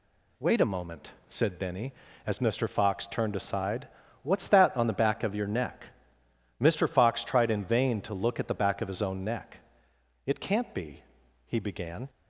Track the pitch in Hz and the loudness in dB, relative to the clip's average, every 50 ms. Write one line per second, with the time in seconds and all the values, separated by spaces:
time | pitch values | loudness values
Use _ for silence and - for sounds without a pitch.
0 | _ _ _ _ _ _ _ _ 127 165 226 214 143 107 98 90 87 85 85 78 | _ _ _ _ _ _ _ _ 0 0 2 2 2 0 0 -4 -4 -6 -10 -12
1 | - - - - _ _ - - 120 101 87 85 95 90 87 92 113 135 - - | -14 -20 -20 -20 _ _ -2 0 0 0 0 -4 -6 -4 -4 -6 -8 -8 -10 -14
2 | - - - - - 110 101 - 127 113 - - 117 110 - - 101 101 98 - | -20 -20 -20 -10 -4 -4 -2 0 0 -2 0 0 -4 -2 0 2 2 2 2 0
3 | - - - - 113 107 101 95 - - - 98 95 98 110 127 131 - - - | -8 -8 -4 -2 -2 -2 -2 -4 -6 -4 -4 -2 -2 -2 -4 -4 -8 -12 -20 -20
4 | - - - _ - 139 185 - - - - 190 185 147 - 127 117 117 101 - | -20 -20 -20 _ -2 -2 -2 -2 2 4 6 6 6 6 4 0 0 0 2 2
5 | 113 110 104 - - 104 95 104 104 101 104 120 127 - - - - - - _ | 2 2 2 0 -2 -2 -2 -2 -2 -2 0 -2 -2 -4 -6 -14 -20 -20 -20 _
6 | _ _ _ _ _ _ _ _ _ _ _ _ 123 156 160 - 170 - - 139 | _ _ _ _ _ _ _ _ _ _ _ _ 2 2 4 4 -2 2 4 6
7 | 120 117 117 - - - - 123 117 113 110 104 98 90 117 123 135 131 117 104 | 6 6 4 0 -8 0 2 2 4 4 2 -2 0 0 2 2 2 2 0 -2
8 | - - 107 92 101 120 120 - 131 - 98 - 107 101 95 - 107 95 95 87 | -4 -6 -6 -2 -2 -2 0 -2 -4 -4 -2 0 0 0 0 0 -4 -6 -2 -2
9 | 107 95 95 95 95 104 117 95 - - - - _ _ _ _ _ _ _ _ | -2 -2 -2 -4 -4 -4 -6 -6 -8 -14 -20 -20 _ _ _ _ _ _ _ _
10 | _ _ _ _ _ - 139 - - - 196 233 240 - - - 82 76 73 78 | _ _ _ _ _ -4 -4 -4 -2 -2 -2 -2 -2 -4 -8 -10 -8 -8 -14 -18
11 | - _ _ _ _ _ _ _ _ _ - 113 98 104 92 - 90 82 85 92 | -20 _ _ _ _ _ _ _ _ _ -4 -4 -4 -4 -6 -6 -8 -8 -8 -10
12 | 123 135 _ _ _ | -10 -12 _ _ _